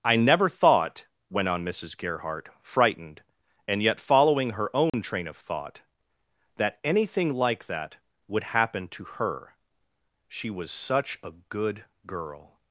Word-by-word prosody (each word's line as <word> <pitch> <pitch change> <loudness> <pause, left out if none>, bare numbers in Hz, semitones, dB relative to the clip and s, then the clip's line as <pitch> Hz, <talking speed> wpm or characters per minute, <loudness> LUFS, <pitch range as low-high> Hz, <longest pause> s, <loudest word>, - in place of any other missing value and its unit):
"I 115 0 +6
never 140 - +6
thought," - - +4 0.2
went 100 -2 0
on 90 -1 -1
Missus 90 0 -7
Gerhardt, 80 0 -7
frightened, 80 -2 +1 0.5
and 100 +1 0
yet 110 0 +4
following 135 -2 +5
her 105 +3 -4
own 150 -4 +2
train 90 -3 -5
of 75 - -11
thought, - - -9 0.7
"that 105 -1 -1
anything 180 -2 +1
like 125 -3 0
that - - -7 0.3
would 110 +2 -2
happen 115 -5 0
to - - -11
her. - - -6 0.7
She 115 - -7
was 90 -5 -8
such - - -2
a - - -11
good 105 +5 -6 0.2
girl. 75 0 -11
110 Hz, 140 wpm, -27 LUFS, 90-130 Hz, 0.7 s, I